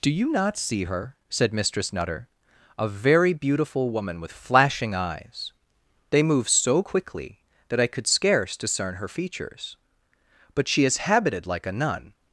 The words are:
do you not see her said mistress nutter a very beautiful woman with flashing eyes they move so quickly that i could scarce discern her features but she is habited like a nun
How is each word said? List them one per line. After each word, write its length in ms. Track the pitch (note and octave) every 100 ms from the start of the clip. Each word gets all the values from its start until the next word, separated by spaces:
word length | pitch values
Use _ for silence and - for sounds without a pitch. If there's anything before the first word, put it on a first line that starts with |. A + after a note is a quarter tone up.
do 80 | C#3+
you 220 | D#3 C4+
not 260 | C#4 G3+ -
see 280 | - G#2+
her 300 | F2 F2+ A#2 _ _
said 240 | - A#2
mistress 400 | G#2+ G2+ - -
nutter 340 | F#2+ F2 D#2+ - _ _ _ _
a 120 | - G#2+
very 460 | G2+ B2+ D#3+ F3+
beautiful 580 | E3 C#3 C#3+ D3+ C3+ B2+
woman 280 | A2 G2 E2+
with 120 | E2
flashing 640 | - - B2+ C#3 - A2+
eyes 560 | F#2 F2+ D2+ - - - _ _ _ _ _ _
they 140 | C#3+
move 260 | D#3+ C#3+ A2+
so 320 | - - D3
quickly 640 | G3 F#3+ - E2+ C2+ - _ _ _
that 140 | A#2+
i 60 | A#2+
could 200 | - A2
scarce 480 | - F#3+ E3 F#2
discern 400 | - A2 - F#2+
her 140 | F#2 G2+
features 640 | - F3+ - - - - - _ _ _ _ _ _ _
but 140 | - C3
she 160 | -
is 140 | C3+ -
habited 480 | F3 A3 F#3 F#2+ E2
like 200 | F2 F#2+
a 60 |
nun 400 | G2+ D3+ E2+ - _ _